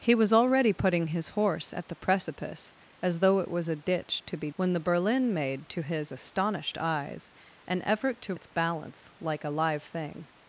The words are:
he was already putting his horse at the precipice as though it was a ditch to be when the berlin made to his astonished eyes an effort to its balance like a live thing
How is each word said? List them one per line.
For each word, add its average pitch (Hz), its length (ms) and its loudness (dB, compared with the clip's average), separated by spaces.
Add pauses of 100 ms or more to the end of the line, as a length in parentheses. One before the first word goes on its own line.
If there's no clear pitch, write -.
he 233 140 6
was 220 180 4
already 247 400 6
putting 170 340 2
his 165 220 -4
horse 190 440 0
at - 140 -6
the 165 80 -8
precipice 160 760 -2 (300)
as 175 160 0
though 190 180 6
it - 140 0
was 170 180 -2
a 160 60 0
ditch - 500 -2
to - 120 -6
be 151 200 -4
when 185 160 2
the 170 80 2
berlin 202 520 2
made 139 360 -2
to 170 140 -6
his 151 280 -4
astonished 190 680 -4
eyes 156 520 -4 (360)
an 185 160 0
effort 233 400 0
to 190 120 -4
its - 140 -8
balance 165 640 -4 (120)
like 156 240 -4
a 147 40 -2
live 151 340 0
thing 160 420 -8 (220)